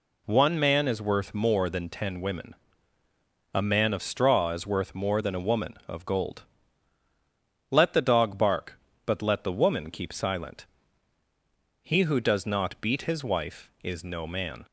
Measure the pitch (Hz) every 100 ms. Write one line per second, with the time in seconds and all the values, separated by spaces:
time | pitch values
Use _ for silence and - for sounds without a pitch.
0 | _ _ - 110 147 170 143 143 147 107
1 | 104 101 95 104 113 104 90 87 87 -
2 | 101 90 92 92 - - _ _ _ _
3 | _ _ _ _ _ 95 101 104 110 98
4 | - - 131 117 85 85 104 98 92 92
5 | 101 104 104 92 90 117 - - - 85
6 | - 95 87 - - _ _ _ _ _
7 | _ _ _ _ _ _ _ 139 175 165
8 | 131 117 113 101 104 87 - - _ _
9 | - 104 107 101 98 92 180 98 78 -
10 | 87 - 98 92 76 - - _ _ _
11 | _ _ _ _ _ _ _ _ - 180
12 | 165 139 113 104 104 104 92 - 107 135
13 | - 165 135 90 76 - - _ 92 87
14 | 90 85 80 90 87 58 -